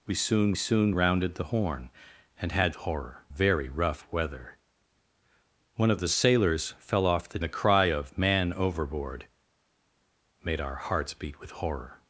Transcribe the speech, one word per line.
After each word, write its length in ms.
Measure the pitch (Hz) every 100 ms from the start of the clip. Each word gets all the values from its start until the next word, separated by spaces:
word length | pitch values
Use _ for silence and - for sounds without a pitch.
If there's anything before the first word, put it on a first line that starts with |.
| -
We 80 |
soon 400 | 95 - 110 104 92
soon 400 | - 110 107
rounded 400 | 90 90 90 90
the 180 | 82 80
Horn, 380 | 113 95 67 62 - - - _ -
and 120 | 87
had 220 | 87 90
horror 500 | - - 76 67 - _
very 420 | 76 98 85 65
rough 380 | 71 85 73 -
weather. 460 | 85 78 67 64 - _ _ _ _ _ _ _ _ _ _ _
One 160 | - 113
of 80 | 104
the 100 | 87
sailors 680 | - 123 123 92 80 - -
fell 280 | - 104 92
off 220 | 85 -
the 100 | 80
the 60 | 80
cry 380 | - 107 98 92
of 320 | 73 73 -
"man 340 | 95 95 90
overboard" 720 | 92 92 85 71 76 67 64 - _ _ _ _ _ _ _ _ _ _ _
made 180 | 90 78
our 140 | 69
hearts 400 | 69 - 87 73
beat 240 | - 78 71
with 100 | -
horror. 500 | - 80 71 62 -